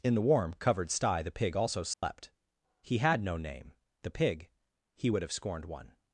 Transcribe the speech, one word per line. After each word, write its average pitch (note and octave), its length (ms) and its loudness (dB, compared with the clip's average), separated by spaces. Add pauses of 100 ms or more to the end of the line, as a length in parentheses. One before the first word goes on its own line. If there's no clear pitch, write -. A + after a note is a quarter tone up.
In B2 120 4
the G#2+ 60 4
warm, G#2+ 340 4
covered F#2 340 0
sty F#2 320 0
the D#2+ 80 -4
pig F2+ 260 -2
also G#2 280 0
slept. - 480 -6 (500)
He - 160 0
had B2+ 240 2
no F2+ 160 -2
name, D2 360 -8 (280)
the - 80 -8
pig; F#2 400 -2 (460)
he - 160 0
would G#2 120 0
have E2+ 100 -6
scorned E2 340 -6
one. D#2 280 -12 (200)